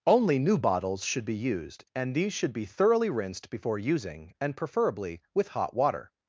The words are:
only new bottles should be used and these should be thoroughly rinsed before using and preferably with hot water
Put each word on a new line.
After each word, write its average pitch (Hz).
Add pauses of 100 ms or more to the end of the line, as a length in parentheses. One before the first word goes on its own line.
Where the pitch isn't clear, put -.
only 190
new 175
bottles 95
should 120
be 110
used 101
and 131
these 190
should 143
be 110
thoroughly 226
rinsed 98
before 110
using 98
and 143
preferably 120 (120)
with 196
hot 101
water 110 (180)